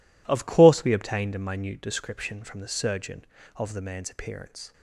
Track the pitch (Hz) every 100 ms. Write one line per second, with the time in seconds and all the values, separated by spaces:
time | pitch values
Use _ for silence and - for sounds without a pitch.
0 | _ _ - 135 - - 165 147 127 107
1 | - 107 101 101 95 95 98 - 101 -
2 | - 104 - 104 110 101 98 - 113 98
3 | - 95 - - - - 107 101 95 92
4 | 90 - - 101 95 - - _